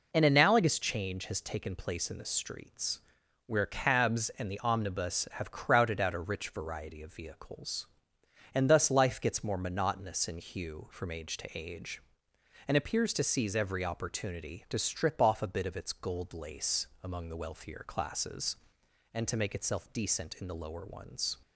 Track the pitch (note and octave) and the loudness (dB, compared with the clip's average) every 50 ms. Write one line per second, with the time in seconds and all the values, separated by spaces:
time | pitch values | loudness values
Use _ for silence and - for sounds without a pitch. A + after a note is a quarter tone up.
0 | _ _ - D#3+ D#3+ D3 C#3 C#3+ D3+ F#3 A3+ A#3 F3 D3 - - - - - A2+ | _ _ 4 6 6 8 10 8 8 8 8 6 6 6 2 2 -2 -2 -2 -2
1 | G2 F#2+ F#2 F#2 - - F#2+ - - - - - - G2 F#2+ - - - F2+ E2+ | -2 -2 -4 -6 -4 -4 -6 -6 -4 -4 -6 -4 -4 -4 -6 -4 -4 -6 -4 -4
2 | - - A2 - - - - - - - - - - - _ - - - - - | -4 -6 -6 -8 -6 -4 -4 -4 -4 -4 -10 -12 -14 -18 _ -6 -4 -4 -4 -6
3 | _ _ _ _ _ _ _ _ _ - A2 G#2 G2+ - - - - C#3+ C3 B2 | _ _ _ _ _ _ _ _ _ 0 2 2 2 2 -2 0 2 4 4 6
4 | B2 A2+ A#2 A#2 A2 - - - A#2+ G2 G2 G#2 - A#2 A#2 A2+ G#2+ G2+ F#2 F#2+ | 4 4 4 0 -2 -4 -4 -6 -4 -4 -4 -2 2 2 2 2 0 -2 -2 -2
5 | F2+ F#2 - - - - - - G#2+ - - - - - C3 A#2+ A#2+ A2+ G#2 F2+ | -2 -2 -2 -4 -4 -6 -6 -8 -8 -8 -8 -8 2 6 6 6 6 6 2 2
6 | G2+ F2+ F2 F2 F2 G2 G2+ - - - _ G2+ D#2+ D#2+ D#2+ D#2 D#2 D#2+ D#2+ D2+ | 0 0 0 -2 -2 -4 -4 -4 -4 -8 _ -6 -6 -4 -6 -6 -8 -10 -10 -12
7 | D#2 D#2 - - E2 D#2 - _ - - - - - - - - - _ _ _ | -12 -12 -12 -12 -12 -12 -12 _ -14 -14 -14 -10 -8 -8 -8 -8 -8 _ _ _
8 | _ _ _ _ _ _ _ - - - - C3+ C3+ C3 D#3 D3+ - - C3+ C3+ | _ _ _ _ _ _ _ -20 -20 -2 0 2 6 8 8 8 8 6 6 6
9 | C3 B2+ - - - A#2 - - - G#2 G2 F#2 F2+ F2+ F2+ G2+ F#2+ G2 F#2 F#2+ | 6 6 2 0 -2 -2 0 0 -2 -2 -2 -2 -2 -2 0 2 2 0 0 -2
10 | F#2+ F#2 - - - - E2+ E2+ - - - G2 F2 D#2+ D#2 D2+ - - - - | -8 -8 -4 -4 -4 -4 -4 -8 -10 -8 -6 -6 -6 -6 -8 -10 -12 -14 -10 -8
11 | F#2+ F2 D#2+ E2 D#2+ - - - - - - F#2 D#2+ F2 F2 F2 F2+ - - - | -6 -6 -6 -8 -6 -8 -10 -8 -8 -10 -10 -10 -8 -8 -10 -10 -10 -12 -12 -14
12 | - _ _ _ _ _ _ _ _ _ _ - - - C#3+ D3 - - - A3+ | -16 _ _ _ _ _ _ _ _ _ _ -12 -2 2 2 2 4 4 2 2
13 | A#3 G#3 - - C#3+ - - - A2+ G2+ F#2 A2 G#2+ F#2+ F#2+ F#2 F2+ F2 F2 - | 2 2 2 0 0 0 2 0 0 2 2 0 0 2 0 -2 0 -2 -2 -4
14 | F#2+ F2 - - - G2+ F2 E2+ D#2+ D2 E2 G2 - _ - A2 - - - - | -6 -6 -6 -6 -4 -4 -6 -6 -8 -10 -12 -12 -8 _ -2 -2 -2 -2 -2 2
15 | - D#3 D3+ - B2 A2 G#2+ - A2 G2 - G2+ F2+ F#2+ E2+ F#2+ - - - _ | 0 0 4 6 6 6 6 2 -4 -2 0 -2 -2 -2 -4 -6 -8 -8 -10 _
16 | - F#2+ F2+ F2 F2+ - - E2 D2+ D2 - - - - - - - - - - | -4 -4 -2 -2 -4 -6 -8 -10 -8 -8 -8 -4 -2 -2 0 -2 -2 -6 -10 -12
17 | - F#2 F2+ F2 E2+ E2 E2 E2 D#2+ D#2+ D#2+ - - - D#2+ - - - - - | -8 -6 -6 -6 -6 -6 -6 -6 -6 -6 -8 -10 -12 -12 -12 -12 -12 -6 -4 -4
18 | D#2 - - - - - - - - - - - _ _ _ _ _ _ _ _ | -4 -4 -4 -6 -6 -6 -6 -6 -6 -6 -6 -8 _ _ _ _ _ _ _ _
19 | _ _ - A2+ A2+ - - A2 G#2+ G2+ - - - - A2 F#2 - - _ A#2+ | _ _ -6 -4 -2 -2 0 0 -2 -2 -2 -4 -4 -2 -4 -4 -6 -6 _ -4
20 | G#2+ - - - E2+ D#2+ - - G2+ F2+ F2 E2 D#2+ D#2 D#2+ F2 E2+ - F2+ - | -2 -2 -2 -2 -4 -8 -8 -10 -8 -8 -6 -6 -6 -8 -8 -8 -10 -12 -12 -14
21 | - - - C3 - - - - - _ _ | -14 -12 -8 -6 -4 -4 -4 -8 -14 _ _